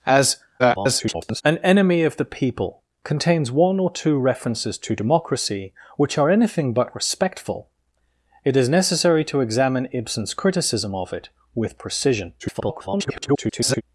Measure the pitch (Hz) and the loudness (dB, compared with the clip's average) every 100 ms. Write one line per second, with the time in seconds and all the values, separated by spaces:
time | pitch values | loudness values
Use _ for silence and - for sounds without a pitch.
0 | - 135 135 - _ _ 123 107 101 - | 4 4 4 -2 _ _ 2 2 -2 -2
1 | 110 - - 117 147 165 180 196 190 170 | -4 -6 -8 0 0 2 4 4 4 4
2 | 156 - 139 - 127 - 90 - _ _ | 2 0 -6 -2 -2 0 -6 -6 _ _
3 | - 147 170 170 127 135 185 190 180 180 | -6 0 2 2 2 2 2 2 -2 0
4 | 160 143 131 120 123 113 117 - - 110 | 0 2 2 0 -4 -4 -6 -8 -4 -2
5 | 110 160 - 131 - 101 95 _ - - | 2 0 0 -4 -2 -6 -8 _ -14 -2
6 | 143 - 147 202 233 - 135 117 120 104 | 0 2 4 4 4 2 0 0 -2 -4
7 | - - 185 - - 92 - _ _ _ | -6 -2 -2 -2 -8 -8 -10 _ _ _
8 | _ _ _ _ 139 135 123 170 185 165 | _ _ _ _ 0 2 4 2 2 2
9 | 175 160 156 143 120 113 131 131 127 127 | 2 2 0 -2 0 0 0 0 -4 -6
10 | 113 - 101 - 190 180 156 110 107 95 | -6 -6 -6 -2 0 0 -2 -4 -4 -6
11 | 90 90 - _ _ 120 107 - - - | -6 -8 -12 _ _ -6 -6 -6 -8 -2
12 | 139 113 90 _ - - 104 - - 101 | 0 0 -4 _ -8 -4 -6 -6 -6 -4
13 | - - - 143 110 - 120 131 - | -4 -8 -2 -2 -2 -2 -2 -2 -4